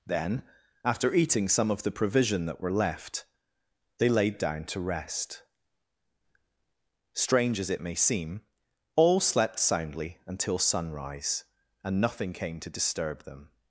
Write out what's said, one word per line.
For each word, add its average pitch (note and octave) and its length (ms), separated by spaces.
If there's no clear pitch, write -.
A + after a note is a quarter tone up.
Then, F2+ 380
after A#2+ 300
eating C#3 340
some A2 220
of G#2 140
the G2+ 80
provision G#2 560
that D#2+ 120
were F2+ 120
left, F#2+ 540
they A#2+ 100
laid G#2+ 300
down D#2 260
to - 140
rest. - 640
Strange A#2+ 460
as F#2 100
it F#2 120
may E2+ 120
seem F2+ 480
all F3 240
slept - 400
soundly D#2+ 680
until F#2+ 320
sunrise, D2 880
and G2 180
nothing G#2+ 320
came E2 260
to F2 100
disturb D#2 540
them. C#2+ 280